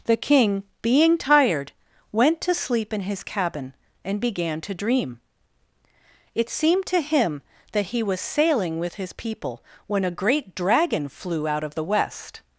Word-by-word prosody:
The 230 -1 +4
king, 225 -9 +3 0.2
being 310 +8 +5
tired, 260 - +4 0.4
went 280 +10 +3
to 360 0 +1
sleep 230 -8 -2
in 215 -2 -2
his 195 0 -5
cabin, 150 -9 -4 0.3
and 200 +2 -3
began 175 -10 -2
to 200 - -6
dream. 200 - -1 1.1
It 230 +1 -1
seemed 345 +5 +2
to 360 -1 +2
him 245 - 0 0.3
that 205 -3 0
he 240 +4 -2
was 195 -4 -2
sailing 240 - +1
with 175 0 -4
his 190 -3 -7
people 225 -1 -7 0.2
when 200 -2 0
a 180 - 0
great 205 - 0
dragon 195 - +2
flew 155 +2 -5
out 150 0 -1
of 150 -1 -7
the 155 - -3
west. 210 +5 -2
210 Hz, 160 wpm, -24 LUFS, 175-260 Hz, 1.1 s, being